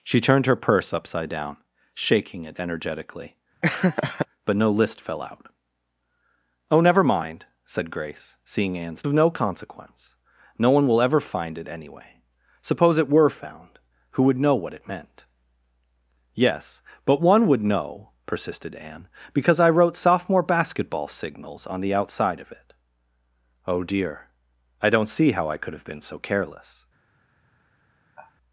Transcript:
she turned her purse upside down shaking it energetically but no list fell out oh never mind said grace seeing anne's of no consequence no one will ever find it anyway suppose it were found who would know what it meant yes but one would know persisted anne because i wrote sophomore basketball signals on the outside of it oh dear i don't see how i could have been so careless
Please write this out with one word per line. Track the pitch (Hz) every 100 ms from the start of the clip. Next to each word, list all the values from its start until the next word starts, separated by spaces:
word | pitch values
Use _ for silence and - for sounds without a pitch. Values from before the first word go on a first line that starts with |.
she | - 120
turned | 113 135
her | 131
purse | 120 - 98 -
upside | 82 - 85 78
down | 78 73 73 _ _ _
shaking | - - 110 - 87
it | 78 -
energetically | 87 82 85 78 - - - _ _ _ 170 - 185 - - - - _
but | - 101
no | 107
list | 104 107 -
fell | - 80
out | 67 - - _ _ _ _ _ _ _ _ _ _ _ _
oh | 160
never | 170 180
mind | 156 92 80 80 - _
said | - - 82
grace | 82 76 - - _
seeing | - - 95 90
anne's | 85 82
of | 143
no | 147 165
consequence | 165 107 87 - - - _ - _ _ _ _ -
no | 120
one | 143 139
will | 113
ever | 127 147
find | - 92 82 80
it | 82
anyway | 80 73 71 - _ _ _ _ _
suppose | - 147 170 156
it | 135
were | 151 147
found | - 78 - - _ _ _ _
who | -
would | 131 131
know | 143
what | 127 82
it | - -
meant | 92 - _ _ _ _ _ _ _ _ _ _ _ _
yes | - 120 76 - - - -
but | - 143
one | 170 214 220
would | 127
know | 104 98 73 85 104 _ -
persisted | 87 - 80 80
anne | - 78 78 90 - -
because | 147 131 165
i | 170
wrote | 160 175 170
sophomore | 180 180 - 190
basketball | 165 135 131 - - 80 71
signals | - 80 73 - 73 -
on | 92
the | 98
outside | 98 98 - 104 82
of | -
it | - _ _ _ _ _ _ _ _ _ _ -
oh | 90
dear | 90 98 87 73 - _ _ _ _ _
i | 107
don't | 110 107
see | - 156
how | 92 78
i | 76
could | -
have | 76
been | - 78
so | - -
careless | - 101 78 - - - _ _ _ _ _ _ _ _ _ _ _ _ _ - - _ _